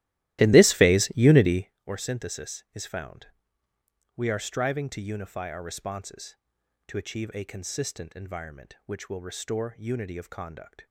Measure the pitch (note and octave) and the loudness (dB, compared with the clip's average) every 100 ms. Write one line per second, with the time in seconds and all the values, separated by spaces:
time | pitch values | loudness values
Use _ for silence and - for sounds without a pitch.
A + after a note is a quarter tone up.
0 | _ _ _ - A2 C3 G3+ - F#2 F#2+ | _ _ _ 2 8 10 8 6 6 6
1 | - - B2 D3+ F2+ F2+ - _ - G2 | 2 4 8 8 8 2 -4 _ -12 -10
2 | - B2 F2+ - D2 - _ G#2 - F#2+ | -8 -8 -8 -12 -12 -16 _ -16 -10 -10
3 | C#2 G1+ - _ _ _ _ _ _ _ | -12 -18 -20 _ _ _ _ _ _ _
4 | _ - A#2+ G#2 - - B2+ C#3+ C#3 - | _ -6 -4 -2 -4 -4 -2 -2 -6 -8
5 | G2+ G#2+ F#2+ F#2+ F2+ D#2+ E2+ - G2 G2 | -8 -8 -8 -10 -10 -10 -10 -10 -8 -10
6 | - - - _ _ _ _ _ - G#2 | -12 -18 -20 _ _ _ _ _ -10 -10
7 | - A2+ A2 G#2 G2 G2 F#2 - C3+ - | -8 -8 -8 -10 -12 -12 -10 -8 -8 -10
8 | E2 - F#2+ F2 D#2+ C#2 B1+ - - G2+ | -14 -14 -12 -10 -12 -16 -20 -20 -12 -12
9 | - F#2+ F2+ - - A2 A#2 - A2 B2 | -10 -10 -10 -12 -6 -6 -6 -8 -8 -6
10 | F#2+ F2 - - E2+ D#2 - - - | -6 -10 -12 -12 -12 -14 -18 -20 -20